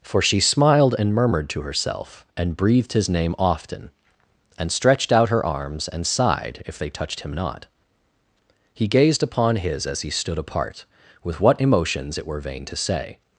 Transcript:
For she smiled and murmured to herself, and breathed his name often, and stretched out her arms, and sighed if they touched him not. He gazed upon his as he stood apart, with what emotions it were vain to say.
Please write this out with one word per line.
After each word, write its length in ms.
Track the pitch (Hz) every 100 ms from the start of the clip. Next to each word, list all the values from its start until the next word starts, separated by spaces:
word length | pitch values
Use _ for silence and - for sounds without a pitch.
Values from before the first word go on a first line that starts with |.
For 200 | - 104
she 180 | - 101
smiled 560 | - - 147 147 139 117
and 140 | 104
murmured 360 | 107 120 85 71
to 100 | -
herself, 640 | 71 - - 50 - - _
and 220 | - 87 80
breathed 360 | 101 123 117
his 140 | 110 98
name 260 | 87 82 82
often, 520 | 92 82 - - 80 _ _ _ _ _ _ -
and 140 | 85
stretched 400 | - 127 135 -
out 180 | 113 117
her 160 | 117
arms, 420 | 80 71 71 76 -
and 180 | 82
sighed 580 | 85 - 123 76 62 -
if 120 | - -
they 120 | 76
touched 320 | - 78 -
him 120 | 76
not. 360 | 73 87 - - _ _ _ _ _ _ _ _ _ _
He 140 | - 107
gazed 340 | 127 151 151
upon 360 | 147 - 117 113
his 280 | 87 69 69
as 160 | 69
he 80 | 76
stood 280 | - - 80
apart, 480 | 76 85 55 - - _ _ _
with 180 | 87 82
what 220 | 107 -
emotions 560 | 139 101 80 - 69 -
it 80 | -
were 140 | 76
vain 260 | 69 65 69
to 100 | -
say. 440 | - 85 - - _